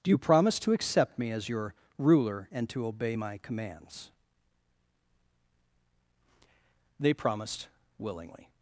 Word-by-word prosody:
Do 185 - +2
you - - +8
promise 165 +7 +5
to 220 - +2
accept 225 - +1
me 120 -2 -3
as 110 -1 -6
your 105 -4 -5 0.2
Ruler 125 -10 +4
and 120 -3 -5
to 125 -3 -5
obey 115 +1 -4
my 105 -2 -6
commands?" 110 -8 -10 2.9
They 145 +1 +4
promised 110 - -4 0.3
willingly. 85 0 -11
115 Hz, 120 wpm, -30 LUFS, 105-140 Hz, 2.9 s, you